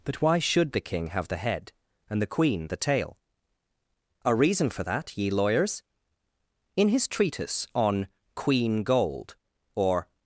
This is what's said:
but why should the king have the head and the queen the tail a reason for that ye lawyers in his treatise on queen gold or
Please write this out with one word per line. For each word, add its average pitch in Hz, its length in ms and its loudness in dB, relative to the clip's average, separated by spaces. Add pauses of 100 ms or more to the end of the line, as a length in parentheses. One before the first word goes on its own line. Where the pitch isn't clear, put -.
but - 180 -6
why 160 180 4
should 165 320 2
the 107 100 0
king 82 260 -4
have 87 200 -4
the 87 140 -6
head 95 300 -4 (380)
and 107 120 0
the 104 120 -4
queen 110 340 0
the 87 100 -4
tail 135 400 -2 (1080)
a 120 100 4
reason 156 340 2
for - 140 -6
that 120 340 -4
ye 101 120 0
lawyers 104 540 0 (920)
in 208 140 4
his 247 180 0
treatise - 680 -2
on 101 320 2 (260)
queen 117 480 0
gold 98 540 -2 (400)
or 92 320 0 (180)